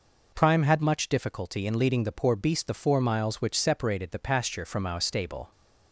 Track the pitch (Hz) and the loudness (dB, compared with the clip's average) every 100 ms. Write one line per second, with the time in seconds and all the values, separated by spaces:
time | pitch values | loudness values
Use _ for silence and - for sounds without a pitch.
0 | _ _ _ - 156 160 143 156 156 151 | _ _ _ 2 4 6 4 4 2 0
1 | - 131 - - 90 104 98 113 131 127 | 0 -2 -2 -8 -6 -4 -2 2 2 2
2 | 107 - 127 107 147 165 - 110 147 139 | -2 0 0 2 0 -2 -4 -2 2 2
3 | 123 110 110 107 113 - - 147 117 98 | 2 2 0 -2 -2 0 0 0 0 -2
4 | 90 - - 135 - - 82 104 92 85 | -4 -8 -2 -2 -2 -6 -6 -4 -4 -2
5 | - 110 87 67 - _ _ _ _ | -2 -2 -4 -8 -12 _ _ _ _